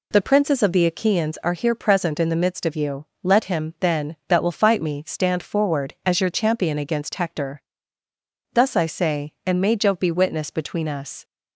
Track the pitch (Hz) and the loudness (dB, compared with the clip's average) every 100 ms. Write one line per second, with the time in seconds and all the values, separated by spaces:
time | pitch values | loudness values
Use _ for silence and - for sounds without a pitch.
0 | _ 208 - 277 285 277 196 175 170 - | _ 0 4 2 4 2 2 2 2 2
1 | 220 185 156 - 175 175 233 233 - 196 | 0 0 -2 -2 -4 0 -2 0 2 2
2 | 170 151 165 165 180 - 165 156 147 139 | 2 0 0 2 0 -2 -4 -2 -4 -4
3 | - _ 180 202 - 170 156 - 175 160 | -12 _ 2 2 2 -4 -4 -2 -2 0
4 | 147 165 _ 170 170 - 214 233 156 143 | -4 -10 _ 2 2 2 2 2 -2 -6
5 | 156 - 180 180 - 208 208 151 139 - | -8 -2 -2 -2 -2 -2 0 0 -4 -4
6 | - 175 185 - 220 233 165 147 143 151 | -2 0 -2 0 -2 0 0 -2 -2 -4
7 | 147 - 170 - 139 143 _ _ _ _ | -4 -6 -6 -4 -6 -8 _ _ _ _
8 | _ _ _ _ _ 233 269 196 165 - | _ _ _ _ _ 2 2 2 -2 0
9 | 165 147 147 _ - 180 190 220 202 190 | -2 -2 -6 _ -2 0 2 2 0 2
10 | 180 165 185 156 151 - - 170 156 143 | -2 2 0 0 -4 -6 -4 -4 -4 -6
11 | 139 - - _ _ | -10 -16 -20 _ _